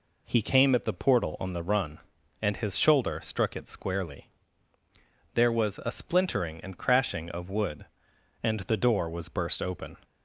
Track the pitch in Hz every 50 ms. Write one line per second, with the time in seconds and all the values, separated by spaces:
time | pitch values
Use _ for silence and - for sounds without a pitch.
0 | _ _ _ _ _ - - 117 - - - 131 135 139 131 117 - 113 98 -
1 | - 139 131 120 95 80 78 - - 92 90 87 85 90 104 104 87 73 76 -
2 | - _ _ _ _ _ _ _ - 104 104 - - 101 - - - - 151 139
3 | 110 92 78 80 - - - - 113 - - 95 - - - - - 98 92 98
4 | 92 78 71 - - _ _ _ _ _ _ _ _ _ _ _ _ _ _ -
5 | _ _ _ _ _ _ _ 117 120 120 117 113 110 104 95 - - 117 - -
6 | - _ 160 180 190 - - 107 87 80 80 82 82 95 92 - - - 123 131
7 | 127 - - 82 82 85 - 90 90 92 95 107 104 82 76 - - _ _ _
8 | _ _ _ _ _ _ _ _ - 113 110 104 - - 113 98 107 123 110 95
9 | 85 82 82 85 82 - - 90 87 85 - - 92 92 90 - 80 76 82 -
10 | - _ _ _